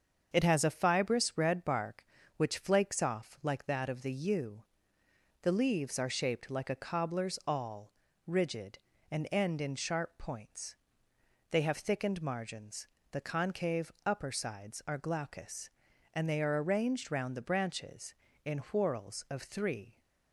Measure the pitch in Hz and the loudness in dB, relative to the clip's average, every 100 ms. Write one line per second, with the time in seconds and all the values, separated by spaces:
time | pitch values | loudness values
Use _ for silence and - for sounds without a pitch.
0 | _ _ _ 170 170 156 156 - 180 180 | _ _ _ 4 6 6 4 4 4 4
1 | 196 233 - - 160 180 160 123 107 - | 4 2 2 2 2 2 2 0 -2 -10
2 | _ - - - 156 - - 196 196 - | _ -20 -20 -2 0 0 4 4 4 0
3 | 139 110 - - 147 139 - 135 131 123 | 0 0 -8 -4 -2 -2 -2 -2 -2 -4
4 | 135 131 170 202 117 104 - _ _ _ | -4 -4 0 0 -2 -10 -20 _ _ _
5 | _ _ _ _ 175 190 262 190 135 - | _ _ _ _ 2 4 2 2 0 -2
6 | 127 - 135 117 - 131 135 131 - 170 | -2 0 0 0 -4 -4 -4 -6 -2 0
7 | 170 175 185 - - 147 117 107 107 _ | 0 0 -2 -2 -2 -2 -2 -8 -14 _
8 | _ _ - 180 170 113 98 - _ _ | _ _ -2 0 2 -2 -10 -14 _ _
9 | _ 156 - 202 190 156 143 135 - 165 | _ -4 0 0 2 0 -2 -4 -2 -2
10 | 170 - - 120 107 - - - _ _ | -2 -6 -8 -6 -10 -12 -12 -14 _ _
11 | _ _ _ _ _ 165 151 147 - 202 | _ _ _ _ _ 2 2 0 0 0
12 | 208 185 156 120 113 110 104 - - _ | 0 0 -2 -4 -6 -10 -10 -14 -14 _
13 | _ 143 - 160 185 185 175 165 160 - | _ -8 -2 0 0 0 0 0 -2 -4
14 | - 202 135 - 123 104 104 - - 147 | -2 -2 -2 -4 -6 -8 -12 -10 -6 -4
15 | 156 165 143 - 78 - - _ _ _ | -2 -4 -4 -12 -12 -12 -14 _ _ _
16 | _ 160 160 151 151 151 156 202 240 254 | _ -2 0 2 2 2 2 2 2 -2
17 | - 143 127 127 120 185 190 - - - | -2 -2 -2 -4 0 0 0 -4 -10 -14
18 | - _ _ _ 151 147 - 208 190 117 | -16 _ _ _ -4 -4 -2 2 2 0
19 | 101 - - 139 - - 208 117 98 _ | -6 -12 -8 -8 -6 -4 -4 -4 -10 _
20 | _ _ _ | _ _ _